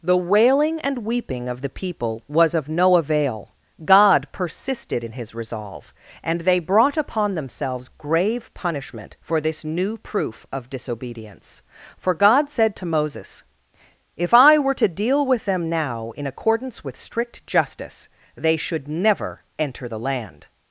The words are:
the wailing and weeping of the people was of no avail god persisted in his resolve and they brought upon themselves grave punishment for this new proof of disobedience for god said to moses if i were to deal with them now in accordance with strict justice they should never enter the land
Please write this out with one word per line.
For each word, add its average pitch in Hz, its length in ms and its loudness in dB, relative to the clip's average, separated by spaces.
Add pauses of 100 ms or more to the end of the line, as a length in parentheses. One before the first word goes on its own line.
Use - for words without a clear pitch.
the 180 140 2
wailing 254 640 2
and 247 240 -2
weeping 165 420 -2
of 123 140 -4
the 135 80 -4
people 117 580 -4
was 160 280 2
of 147 120 0
no 175 280 4
avail 147 600 0 (300)
god 190 460 6
persisted - 720 -4
in 113 80 -8
his 113 240 -8
resolve 107 580 -8 (300)
and 165 180 -2
they 180 160 4
brought 202 400 2
upon 208 380 -2
themselves 131 540 -4
grave 185 680 -2
punishment 135 680 -6
for 160 180 0
this 156 240 -2
new 180 360 -2
proof - 520 -4
of 113 200 -6
disobedience 117 880 -6 (380)
for 180 160 0
god 247 340 4
said 220 280 2
to - 80 -8
moses 151 580 -2 (760)
if 175 160 2
i 285 240 8
were 269 160 0
to 247 140 2
deal 226 360 0
with 254 220 0
them 175 240 0
now 123 460 -2
in 143 100 -6
accordance 220 580 -2
with 135 140 -6
strict - 480 -6
justice - 640 -2 (260)
they 160 220 0
should 147 300 -4
never 156 560 -2 (160)
enter 135 280 -4
the 110 120 -4
land 113 480 -6 (240)